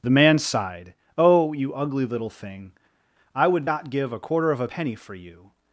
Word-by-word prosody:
The 125 - -4
man 150 +4 +7
sighed, 90 -10 -4 0.2
"Oh, 165 -1 +5
you 135 -2 -5
ugly 135 -1 -3
little 115 -2 -6
thing! 95 -2 -16 0.6
I - - +3
would 175 -5 0
not 150 -1 -4
give 135 -1 -4
a 115 - -8
quarter 160 0 -1
of 140 -4 -4
a 125 - -2
penny 130 -2 -6
for 105 -2 -17
you!" 90 +2 -21
135 Hz, 200 wpm, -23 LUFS, 105-155 Hz, 0.6 s, man